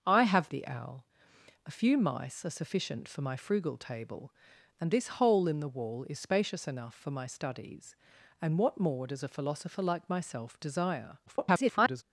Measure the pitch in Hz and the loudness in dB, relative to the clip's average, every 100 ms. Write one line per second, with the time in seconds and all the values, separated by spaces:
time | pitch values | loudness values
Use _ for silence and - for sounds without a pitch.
0 | - 208 240 185 151 139 - 123 - 131 | 8 8 8 6 4 -6 -6 -8 -8 -12
1 | _ _ _ - - _ - - 226 285 | _ _ _ -20 -20 _ -16 0 4 4
2 | 170 - 131 - 165 - 160 190 - 120 | 4 0 -8 -8 -8 -6 -2 -2 -2 -8
3 | - - 139 131 - 208 170 123 - 113 | -8 -6 -6 -6 0 0 0 -6 -8 -10
4 | 113 98 135 _ - - _ _ 165 240 | -8 -12 -12 _ -20 -20 _ _ 0 0
5 | - - 240 208 175 151 147 127 113 117 | -2 2 6 6 4 0 -4 -4 -6 -6
6 | - 147 - 190 208 180 - 131 117 - | -8 -10 0 2 2 -4 -6 -8 -10 -10
7 | - 139 127 - 139 123 - - - _ | -6 -6 -8 -6 -8 -6 -12 -16 -18 _
8 | _ - - _ 160 160 233 - 170 127 | _ -20 -20 _ 0 2 2 2 0 0
9 | 131 139 135 - 143 147 175 - 180 175 | -6 -6 -6 -4 -4 -4 -8 -4 -2 -2
10 | - 180 - 123 113 - 156 156 180 151 | -2 -4 -4 -10 -10 -10 -6 -2 -2 -4
11 | 110 - - - - 185 262 - 233 131 | -8 -18 -6 -4 4 4 4 4 2 2
12 | - | -10